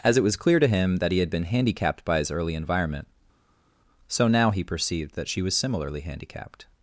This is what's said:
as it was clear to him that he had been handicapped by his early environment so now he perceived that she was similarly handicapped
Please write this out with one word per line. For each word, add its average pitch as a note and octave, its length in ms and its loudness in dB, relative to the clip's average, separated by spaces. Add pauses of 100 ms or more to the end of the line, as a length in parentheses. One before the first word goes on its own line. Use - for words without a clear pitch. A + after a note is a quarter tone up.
as A#2+ 140 6
it B2+ 60 4
was G2+ 120 2
clear E3+ 240 4
to D3+ 80 6
him F#2 300 2
that F2 140 0
he F#2 80 2
had F2 100 0
been E2+ 160 -2
handicapped G#2 580 -2
by E2 140 0
his D2+ 140 -2
early E2 240 -2
environment D#2 520 -4 (1000)
so - 220 0
now A2+ 240 4
he F#2+ 100 -2
perceived E2 540 -4
that D2+ 120 -6
she - 140 -4
was F#2 140 -2
similarly D2+ 460 -4
handicapped - 640 -12 (160)